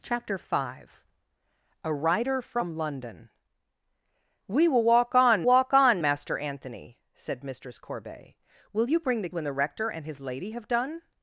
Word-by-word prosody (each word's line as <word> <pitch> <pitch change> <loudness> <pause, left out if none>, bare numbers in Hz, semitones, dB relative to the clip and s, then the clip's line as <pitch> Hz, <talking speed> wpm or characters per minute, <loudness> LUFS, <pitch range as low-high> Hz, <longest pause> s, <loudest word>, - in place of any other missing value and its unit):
CHAPTER 240 -5 -3
five 130 -6 -5 0.8
A 160 - -2
RIDER 215 - 0
FROM 235 -9 -4
LONDON 130 -7 -7 1.2
"We 290 - +4
will 255 -7 +4
walk 235 +2 +4
on 245 -6 +6
walk 255 +1 +5
on, 255 -9 +6
Master 145 -1 0
Anthony," 130 -4 -9
said 130 0 -6
Mistress 130 -2 -8
Corbet. - - -12 0.4
"Will 225 +3 0
you 330 +3 +3
bring 250 -8 -1
the 180 - -4
when 170 -2 -4
the 145 -2 -3
Rector 145 +11 -1
and 165 -8 -7
his 150 -3 -9
lady 135 +10 -7
have 235 -2 -10
done?" 260 +8 -1
190 Hz, 155 wpm, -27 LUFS, -, 1.2 s, on